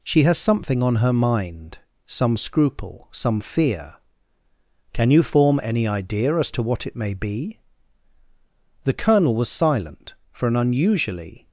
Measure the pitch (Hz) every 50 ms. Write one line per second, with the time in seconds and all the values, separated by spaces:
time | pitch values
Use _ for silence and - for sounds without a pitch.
0 | _ - - 156 143 165 170 - - - 214 208 160 - 135 123 123 127 123 107
1 | 117 127 123 120 120 120 120 110 95 87 82 80 80 82 - - _ _ _ _
2 | _ - - - 131 117 117 110 - - - 156 151 139 - - - 90 - -
3 | - _ - - - 123 110 107 - - - - 165 135 104 82 73 76 - _
4 | _ _ _ _ _ _ _ _ _ _ _ _ _ _ _ _ _ _ - -
5 | 117 123 143 160 156 - - 147 143 143 143 139 - 113 117 117 113 107 104 101
6 | 95 90 107 104 113 139 165 170 147 - - - 110 113 123 - - - - 123
7 | 110 104 98 92 107 104 101 113 151 214 220 _ _ _ _ _ _ _ _ _
8 | _ _ _ _ _ _ _ _ _ _ _ _ _ _ _ _ _ 135 131 -
9 | - - 220 208 180 135 110 113 123 - - - 175 156 143 110 87 76 - -
10 | - - - _ _ _ _ - 123 120 117 120 120 123 123 131 160 208 214 -
11 | - - 92 87 82 85 87 - _ _